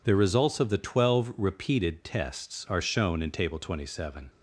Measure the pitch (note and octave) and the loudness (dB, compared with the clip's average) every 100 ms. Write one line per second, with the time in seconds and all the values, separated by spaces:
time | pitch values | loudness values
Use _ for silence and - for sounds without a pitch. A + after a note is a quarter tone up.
0 | - G2 G2 A2+ C#3+ - A#2+ G2+ - B2+ | 4 4 6 4 2 2 0 0 0 2
1 | B2 B2 A#2+ - G2 - - C3+ F2 D#2+ | 4 4 0 -2 -2 -2 -2 0 0 -4
2 | - A2 C2+ - - - - F2+ - - | -6 -4 -4 -8 -12 -14 -4 -2 0 0
3 | G2 E2 D#2+ - E2+ D#2 - D#2+ C#2 - | 0 0 -4 -2 -4 -4 -6 -6 -6 -8
4 | D#2 C#2+ C2+ _ | -8 -10 -18 _